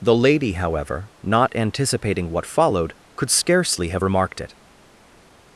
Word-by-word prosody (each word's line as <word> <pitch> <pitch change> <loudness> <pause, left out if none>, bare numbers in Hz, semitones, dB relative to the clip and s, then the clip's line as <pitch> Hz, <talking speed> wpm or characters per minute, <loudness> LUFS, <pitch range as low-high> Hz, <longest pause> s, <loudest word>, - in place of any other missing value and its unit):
The 115 - +5
lady, 130 -1 +3
however, 85 +4 -5
not 115 +7 +2
anticipating 110 -6 -2
what 85 - -4
followed, - - +1 0.2
could - - -3
scarcely 175 - +3
have 95 +1 -3
remarked 95 -1 -1
it. - - -15
100 Hz, 130 wpm, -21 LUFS, 90-120 Hz, 0.2 s, The